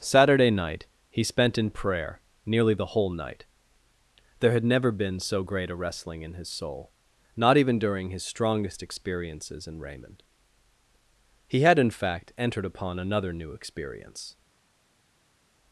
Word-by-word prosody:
Saturday 135 -2 +7
night 85 -8 -3 0.2
he 115 - 0
spent 120 +1 +2
in 110 -2 +1
prayer, 90 -7 -4 0.2
nearly 110 0 +3
the 105 -1 -4
whole 105 -5 0
night. 80 -4 -10 0.9
There 120 - +5
had 120 -1 +2
never 125 +1 +3
been 100 -3 -4
so 95 +1 -2
great 95 -1 -4
a 90 - -7
wrestling 85 -2 -8
in 80 +2 -13
his 85 -2 -12
soul, 85 - -9 0.4
not 120 +4 +6
even 130 -5 +4
during 100 -4 -2
his 90 -2 -8
strongest 110 -4 -2
experiences 85 -4 -9
in 80 -1 -13
Raymond. 70 -2 -16 1.3
He 130 - +2
had 170 +2 +8
in 125 -5 +5
fact 95 -3 -5
entered 120 -4 -2
upon 90 0 -7
another 95 0 -3
new 85 -2 -11
experience. - - -12
100 Hz, 145 wpm, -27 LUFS, 90-115 Hz, 1.3 s, had